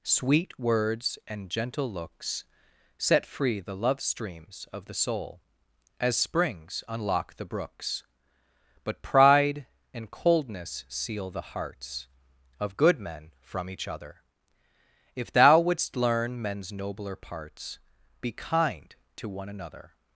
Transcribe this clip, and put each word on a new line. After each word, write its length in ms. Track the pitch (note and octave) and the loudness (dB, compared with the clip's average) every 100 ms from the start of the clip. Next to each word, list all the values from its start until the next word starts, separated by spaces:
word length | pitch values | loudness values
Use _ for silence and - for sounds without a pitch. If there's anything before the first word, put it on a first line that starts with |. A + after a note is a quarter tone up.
Sweet 540 | - - B2+ D3+ F#3+ - | 0 0 4 2 2 -4
words 600 | A#2 A2+ G#2+ A2+ - - - | 2 2 2 0 -4 -6 -10
and 220 | G#2 F#2+ | -10 -4
gentle 420 | A2 B2 C3+ C3+ | -4 -4 -4 -4
looks 540 | F#2 E2 _ - - - _ _ _ _ _ | -4 -8 _ -8 -8 -10 _ _ _ _ _
Set 260 | - D3+ | 2 2
free 360 | - - C3+ G#2 | 2 -2 -2 -2
the 160 | F#2 | -6
love 260 | F#2+ A2+ C3+ | -2 -2 0
streams 680 | - - G#2+ E2+ D#2+ - - | -4 -6 -6 -10 -16 -18 -12
of 120 | F2+ | -12
the 100 | F#2 | -8
soul, 460 | G2 - A2 D#2+ - _ _ _ _ _ _ | -4 -2 -2 -6 -12 _ _ _ _ _ _
As 180 | B2 A#2+ | 0 0
springs 680 | - E3 E3+ F2+ D#2+ - - | 0 0 0 -4 -10 -12 -6
unlock 480 | A2+ G#2 F2+ E2 | -4 0 0 -2
the 100 | - | -10
brooks; 580 | F#2+ G#2+ D#2+ - - - _ _ _ _ _ _ _ _ | -6 -4 -6 -8 -8 -8 _ _ _ _ _ _ _ _
But 200 | - - | -8 -8
pride 640 | - C3+ C#3 C#3+ C#3+ C#3+ B2+ _ _ | 2 8 8 8 4 -4 -14 _ _
and 160 | A#2 A2 | -12 -12
coldness 760 | - E3+ E3+ C3 G2 E2+ - - | 0 4 4 2 -8 -8 -12 -10
seal 420 | - - G#2 F#2 | -8 -6 -4 -4
the 200 | F2+ - | -6 -6
hearts 580 | G2 D2+ - - - - _ _ _ _ _ | -6 -6 -8 -12 -10 -12 _ _ _ _ _
Of 180 | G#2 - | -6 4
good 220 | D#3+ D3+ | 4 4
men 340 | F#2+ D2+ D#2 _ | -4 -10 -14 _
from 280 | - G2 F2+ | -8 -6 -6
each 180 | F#2 - | -6 -6
other. 360 | D#2 D2 - _ _ _ _ _ _ _ _ _ | -6 -10 -16 _ _ _ _ _ _ _ _ _
If 160 | - A#2+ | -8 2
thou 280 | C3 C3+ E3 | 8 10 10
wouldst 360 | E3+ E3+ - | 6 0 -2
learn 460 | B2+ A#2+ A#2 A#2 B2 | 0 2 2 0 -4
men's 300 | G#2+ G2+ F#2 | -4 -4 -6
nobler 440 | G2 G2 G2+ G2+ | -6 -6 -4 -6
parts 640 | F#2+ - E2 D#2 - - - _ _ _ _ | -8 -8 -10 -10 -12 -14 -14 _ _ _ _
Be 100 | B2 | -6
kind 640 | - - E3 D#3 E2 - - _ - | -6 0 2 2 -2 -16 -20 _ -10
to 120 | G#2+ | -8
one 200 | F#2+ G2 | -6 -8
another! 440 | G2+ E2 C#2+ E2+ _ _ | -8 -10 -10 -18 _ _